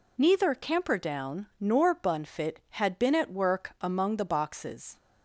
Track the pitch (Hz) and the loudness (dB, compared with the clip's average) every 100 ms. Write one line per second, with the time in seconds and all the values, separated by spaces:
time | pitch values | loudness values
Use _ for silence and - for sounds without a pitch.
0 | _ - 302 381 370 254 - 330 359 190 | _ 2 4 6 4 0 -2 -2 0 -2
1 | 160 143 135 160 208 _ 202 240 349 349 | -2 -4 -4 -8 -10 _ 2 4 4 2
2 | 185 156 151 - 156 - _ - 202 180 | -2 -2 -4 -6 -6 -6 _ -2 -2 2
3 | 247 320 - 185 185 190 - _ 180 185 | 2 2 0 0 0 0 -4 _ -4 -2
4 | 196 214 196 151 151 - - 113 - - | -2 -2 -2 -2 -2 -6 -12 -12 -16 -20
5 | _ _ | _ _